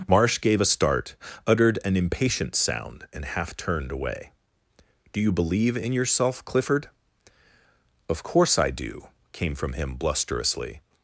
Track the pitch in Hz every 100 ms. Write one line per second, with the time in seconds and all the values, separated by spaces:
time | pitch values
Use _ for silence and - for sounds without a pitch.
0 | - 95 117 - 110 107 98 - 78 65
1 | - - - - - 107 117 104 98 95
2 | 87 - 127 - 71 - - 57 57 60
3 | - - 73 90 85 - - 80 67 67
4 | 65 - - _ _ _ _ _ _ _
5 | _ 104 107 90 82 95 117 120 117 127
6 | 127 - 127 127 - 131 - 143 - _
7 | _ _ - _ _ _ _ _ _ _
8 | - 80 - 170 175 - 69 64 58 52
9 | - _ _ - 85 69 76 64 69 64
10 | 76 71 - 60 58 62 60 53 _ _